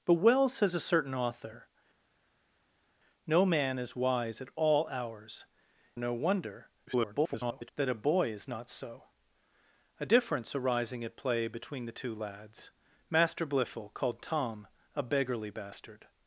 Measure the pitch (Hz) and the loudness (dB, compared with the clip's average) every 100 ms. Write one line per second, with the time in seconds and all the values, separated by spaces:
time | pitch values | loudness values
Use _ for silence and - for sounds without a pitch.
0 | - 170 208 262 269 - 196 165 - 170 | 6 6 8 6 4 4 2 2 4 4
1 | 139 131 120 - 113 117 - _ _ _ | 2 0 -2 -2 -12 -14 -20 _ _ _
2 | _ _ _ _ _ _ _ _ _ _ | _ _ _ _ _ _ _ _ _ _
3 | _ _ - 160 190 160 135 131 123 123 | _ _ 2 4 6 4 2 -2 -4 0
4 | 127 123 117 110 131 - 156 151 156 135 | 2 2 -2 -6 -10 0 4 4 2 -4
5 | 120 107 110 - - _ _ _ _ - | -6 -8 -14 -16 -16 _ _ _ _ -6
6 | 120 120 151 202 113 104 - _ - 123 | -4 0 0 0 -2 -12 -18 _ 0 2
7 | 104 110 156 110 120 - - - 135 117 | 2 0 0 0 -4 -4 -12 -4 -2 0
8 | 139 180 135 104 - 113 123 - 123 120 | 2 2 0 -4 -8 -8 -6 -8 -8 -12
9 | - _ _ _ _ _ _ _ _ _ | -18 _ _ _ _ _ _ _ _ _
10 | 139 247 - 143 113 139 127 120 117 120 | 4 4 4 -4 -2 -2 0 0 0 -4
11 | 113 - 131 117 113 113 - 139 117 113 | -8 -4 0 0 0 -4 -10 -8 -8 -6
12 | 127 110 104 101 110 - - _ _ _ | -6 -6 -8 -8 -14 -14 -16 _ _ _
13 | _ 160 165 - 151 139 123 117 104 - | _ 2 2 0 0 0 0 -4 -10 -2
14 | 127 117 - 160 123 107 104 _ _ - | -2 -2 -4 -2 -2 -4 -14 _ _ -6
15 | 123 143 127 120 107 101 101 101 - 107 | -2 -2 0 -4 -4 -8 -10 -10 -14 -20
16 | - _ | -20 _